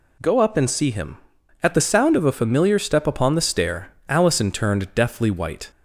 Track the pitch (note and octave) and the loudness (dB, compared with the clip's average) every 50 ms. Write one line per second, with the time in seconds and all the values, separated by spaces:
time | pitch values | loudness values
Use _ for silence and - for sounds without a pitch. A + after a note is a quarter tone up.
0 | _ _ _ _ - D#3 G#3 C4 A3 A3 A3+ D#3+ C3+ A#2+ - - D#3 C3+ A2 G#2 | _ _ _ _ -2 0 2 2 2 2 2 0 0 0 0 -2 -2 -2 -2 -4
1 | D#2+ D#2 - - _ _ _ _ _ _ _ _ - E3+ - D#3+ - - - G#3 | -8 -8 -12 -18 _ _ _ _ _ _ _ _ -4 0 0 0 0 2 2 2
2 | C4 D#4+ D#4+ B3+ D#3+ C#3 - - A#2+ A2+ A#2+ C#3+ F3 G3+ G#3 G3 - - - D3+ | 4 4 2 2 2 0 0 0 -2 0 2 2 2 2 2 0 0 0 0 0
3 | D3+ D3+ - - B2+ C3+ D#3 E3 - - - - F2 E2+ F2 E2+ G2 - _ - | 0 0 -2 0 0 0 2 0 -2 -2 -2 -2 -2 -2 -4 -8 -12 -16 _ -20
4 | _ - C3+ D#3+ F3+ E3+ - - A#2 G2 - - A#2 G#2 G2+ G2 G2 - _ A2+ | _ -2 0 2 2 2 2 0 -2 -2 -2 -2 -2 -2 0 -2 -4 -4 _ -2
5 | A#2 A#2 - - A#2 A2 F#2+ E2+ E2+ E2 D2 - - - _ _ | -2 -2 -2 -2 -2 -2 -2 -2 -6 -8 -8 -12 -16 -20 _ _